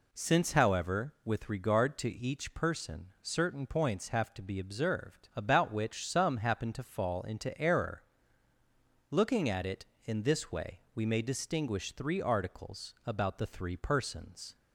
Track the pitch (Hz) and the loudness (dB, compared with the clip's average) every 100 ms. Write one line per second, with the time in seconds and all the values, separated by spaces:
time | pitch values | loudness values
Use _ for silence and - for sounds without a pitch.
0 | _ - - 165 170 156 117 92 85 98 | _ -10 2 2 4 4 6 4 2 -2
1 | 139 _ 113 107 - 104 101 107 135 - | -2 _ -4 -4 -2 -2 4 4 4 0
2 | 120 104 123 143 - - 165 165 - 80 | -6 -4 -6 -4 -8 -2 -2 -2 -8 -10
3 | 90 _ - - 175 139 131 156 151 95 | -12 _ -4 0 0 -2 -4 0 0 0
4 | - 120 110 - 98 98 95 101 170 156 | -2 -2 -2 -6 -6 -4 -4 -2 0 0
5 | - - - - 104 147 170 107 110 - | -6 -20 -10 -6 4 4 4 0 -2 -4
6 | - 165 180 123 120 110 117 110 123 - | 0 2 2 2 2 0 -2 -6 -8 -2
7 | 92 90 107 110 - - 156 165 - - | 0 0 -4 -6 -6 0 2 2 0 -8
8 | _ _ _ _ _ _ _ _ _ _ | _ _ _ _ _ _ _ _ _ _
9 | _ 147 220 247 143 92 92 98 - _ | _ 2 4 4 2 2 0 -4 -10 _
10 | - 110 113 156 - 82 - - _ - | -4 0 2 0 0 -4 -4 -10 _ -2
11 | 110 113 113 131 - 160 143 98 - - | 2 2 0 -4 -2 -2 0 -2 -4 -6
12 | 131 190 117 110 90 - - 95 - _ | -4 -2 2 2 0 -8 -14 -12 -14 _
13 | - 104 98 - 110 - 90 90 - 143 | -6 -2 -2 -2 -6 -4 -4 -4 0 0
14 | - 85 87 87 - - _ | 0 -10 -14 -14 -16 -18 _